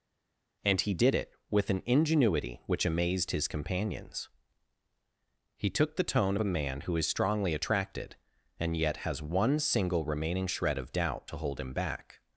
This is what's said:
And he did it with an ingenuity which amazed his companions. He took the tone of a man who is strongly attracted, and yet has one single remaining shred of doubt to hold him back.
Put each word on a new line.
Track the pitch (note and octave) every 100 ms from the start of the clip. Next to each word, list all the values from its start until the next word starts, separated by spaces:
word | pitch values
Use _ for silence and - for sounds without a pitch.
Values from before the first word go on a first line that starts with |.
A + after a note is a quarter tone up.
| _ _ _ _ _ _
And | G#2 F#2+
he | -
did | E2+ B2+
it | F2 - _ _
with | G#2 -
an | F#2+
ingenuity | - C3 D#3 D#3+ A#2 D#2+ B1 A#1+ -
which | F2
amazed | F2+ E2 F2 F#2 -
his | D#2+ -
companions. | D#2 D2 F#2 G#2 C2 - - - _ _ _ _ _ _ _ _ _ _ _ _ _
He | G2+
took | - D3+ -
the |
tone | - B2+ G2
of | G2+
a |
man | G#2 E2+ C#2+ C2+
who | - E2
is | D#2+
strongly | - G2+ G#2+ F#2+
attracted, | D#2 - G2+ F#2+ - G1+ - _ _ _ _
and | E2 E2
yet | D#2 D2+
has | E2 D2
one | D2+ F2+ A2+ D3+
single | - A#2 F#2 E2+
remaining | D2+ D2+ D#2+ F#2 F#2
shred | - D#2+ C#2
of | C2
doubt | F2 E2+ A1+ -
to | D#2
hold | D2+ C2+
him | C2
back. | C2 F2+ - - - _